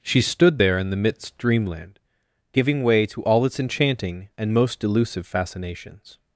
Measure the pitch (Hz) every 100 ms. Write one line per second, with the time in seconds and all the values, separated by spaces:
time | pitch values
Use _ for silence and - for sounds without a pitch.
0 | - 131 - - 175 139 98 92 95 98
1 | 107 - - _ 120 117 101 80 87 _
2 | _ _ _ _ _ 135 131 143 120 110
3 | 107 - 110 113 131 - 131 - 143 127
4 | 92 87 98 - 107 113 123 - 107 107
5 | 117 92 87 92 87 92 90 90 85 87
6 | - - _